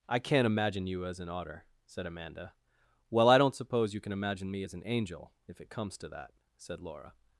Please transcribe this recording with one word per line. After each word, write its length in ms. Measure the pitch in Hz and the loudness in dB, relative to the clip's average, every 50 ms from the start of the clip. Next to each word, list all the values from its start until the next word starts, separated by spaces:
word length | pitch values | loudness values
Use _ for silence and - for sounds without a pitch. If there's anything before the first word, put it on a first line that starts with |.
| _ | _
"I 120 | - 120 127 | -2 -2 -2
can't 260 | - - 151 139 120 | 0 2 4 4 4
imagine 420 | 110 107 107 107 107 95 101 92 | 4 4 2 2 0 0 -2 -4
you 180 | 92 92 90 90 | -4 -4 -4 -4
as 140 | 90 90 90 | -6 -6 -8
an 100 | 90 85 | -8 -6
otter," 360 | 87 90 82 78 76 78 - _ _ _ _ | -6 -6 -6 -8 -12 -14 -18 _ _ _ _
said 200 | _ - - 90 | _ -8 -8 -8
Amanda. 480 | 87 85 82 82 80 78 80 87 92 _ _ _ _ _ _ _ _ _ _ _ _ | -6 -8 -10 -12 -12 -12 -12 -14 -14 _ _ _ _ _ _ _ _ _ _ _ _
"Well, 200 | 113 113 113 120 | 4 6 10 10
I 80 | 127 | 10
don't 180 | 135 143 135 - | 10 8 6 2
suppose 380 | - 127 _ 123 120 113 104 104 | -2 -6 _ 0 2 2 2 0
you 80 | 104 | -6
can 100 | - 104 | -4 -4
imagine 400 | 101 98 101 101 101 92 95 95 | -4 -2 -2 -2 -4 -4 -6 -6
me 120 | 98 98 | -6 -6
as 120 | 98 92 - | -6 -8 -10
an 100 | 90 - | -10 -6
angel, 480 | 101 120 117 110 87 85 76 - - _ _ _ - | -2 -2 -2 -2 -2 -6 -14 -14 -18 _ _ _ -20
if 120 | 87 - | -16 -16
it 100 | 76 _ | -16 _
comes 260 | - 123 107 95 - - | -8 -8 -8 -8 -8 -10
to 100 | - 76 | -12 -12
that," 240 | 73 73 69 - _ _ _ _ _ | -12 -12 -14 -16 _ _ _ _ _
said 240 | _ - - 87 - | _ -12 -12 -12 -10
Laura. 340 | 87 85 76 71 62 - - _ _ _ _ | -10 -12 -12 -12 -16 -18 -20 _ _ _ _